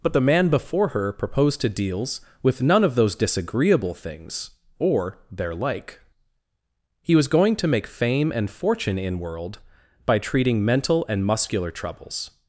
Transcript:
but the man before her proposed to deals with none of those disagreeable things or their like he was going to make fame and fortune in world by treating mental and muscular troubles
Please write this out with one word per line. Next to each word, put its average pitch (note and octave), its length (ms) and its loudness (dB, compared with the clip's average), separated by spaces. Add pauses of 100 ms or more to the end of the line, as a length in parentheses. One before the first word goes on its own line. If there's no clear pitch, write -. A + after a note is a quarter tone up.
but - 120 -2
the C#3 80 4
man D#3+ 280 4
before D#3+ 400 0
her G2+ 240 -2
proposed C#3 480 0
to A#2+ 80 0
deals G2 520 -4 (200)
with C3 200 2
none F3+ 220 4
of C#3+ 120 2
those A2 200 4
disagreeable G#2+ 800 0
things - 580 -12 (280)
or G#2 400 0 (120)
their F2 220 -6
like G2+ 480 -6 (1000)
he E3+ 140 2
was C#3+ 120 4
going G3+ 280 4
to F3 120 -2
make A#2 180 0
fame C#3 460 -2
and G#2 180 -2
fortune F3 480 -2
in F#2 200 -4
world E2+ 400 -8 (480)
by A2+ 120 4
treating A#2+ 460 2
mental C#3 440 2
and G2 160 -2
muscular G2+ 460 -2
troubles - 600 -12 (180)